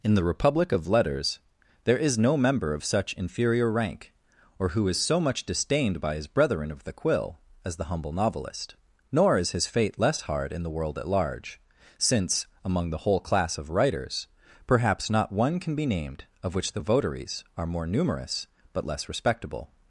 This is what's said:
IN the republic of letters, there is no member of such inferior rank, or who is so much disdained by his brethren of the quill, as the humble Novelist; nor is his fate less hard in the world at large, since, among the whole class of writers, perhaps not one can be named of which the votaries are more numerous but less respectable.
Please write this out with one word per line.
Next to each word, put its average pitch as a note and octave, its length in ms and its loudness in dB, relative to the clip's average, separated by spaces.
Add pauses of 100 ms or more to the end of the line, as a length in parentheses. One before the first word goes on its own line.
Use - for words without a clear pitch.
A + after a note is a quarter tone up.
IN G#2+ 120 6
the F#2 80 4
republic C#3+ 480 2
of D#2+ 160 0
letters, D#2 520 0 (440)
there A#2+ 140 4
is C#3 200 2
no A#2 180 4
member B2 380 2
of D2+ 100 -4
such - 300 -2
inferior A#2 580 0
rank, A2 420 -4 (440)
or F#2 120 0
who G2+ 180 2
is F2+ 120 2
so D#3+ 200 2
much D3 260 0
disdained G2+ 560 0
by D2+ 140 -2
his D2+ 100 -6
brethren F2+ 460 2
of D2 140 -12
the - 80 -8
quill, F#2+ 440 -2 (260)
as F2 120 -6
the E2 100 -6
humble D#2 260 -4
Novelist; F2+ 640 -4 (380)
nor E3 260 4
is F2+ 140 0
his - 160 -2
fate A2 320 0
less C#3 220 2
hard C#2+ 300 -4
in E2+ 120 -6
the E2 100 -4
world D#2 240 -2
at - 100 -6
large, E2 540 -2 (380)
since, - 480 0 (180)
among F2+ 240 0
the D#2+ 160 -6
whole G2+ 140 4
class F2+ 400 0
of D2 100 -10
writers, B2 560 -2 (400)
perhaps A#2 460 2
not G#2+ 200 2
one B2 280 0
can D#3 160 -4
be D3+ 100 -2
named D#2 400 -4 (160)
of F2 140 -4
which F#2 160 -2
the - 100 -6
votaries E2+ 640 -2 (120)
are E2+ 120 -4
more E2+ 180 -2
numerous F#2 600 -2 (260)
but - 140 -4
less D2 200 -6
respectable. - 640 -4 (200)